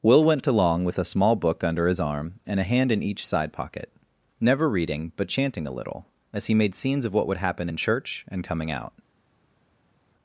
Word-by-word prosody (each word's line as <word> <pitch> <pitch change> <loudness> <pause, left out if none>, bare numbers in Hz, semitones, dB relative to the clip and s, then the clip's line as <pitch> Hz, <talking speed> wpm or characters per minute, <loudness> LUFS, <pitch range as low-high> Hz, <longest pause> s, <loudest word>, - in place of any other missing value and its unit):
Will 125 +7 +8
went 155 -2 +3
along 90 -9 +3
with 90 0 -2
a 95 - 0
small 105 +4 +4
book 85 -5 -1
under 85 0 +1
his 90 +1 +1
arm 75 +5 -4
and 100 -1 -1
a 95 0 -1
hand 130 +2 +3
in 110 - +2
each 100 - -3
side - - -1
pocket, - - -10 0.5
never 135 +6 +4
reading, 80 -4 -2
but 100 -2 -2
chanting 135 - -1
a 65 - -7
little, 65 - -9 0.3
as - - -2
he 110 - +2
made 105 -3 +3
scenes 135 +4 +1
of 115 - -3
what 105 - +1
would 95 -1 -1
happen 90 -2 -2
in 80 -1 -5
church - - -1
and 90 -2 -6
coming 80 -2 -4
out. 70 -6 -7
95 Hz, 210 wpm, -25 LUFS, 85-115 Hz, 0.5 s, Will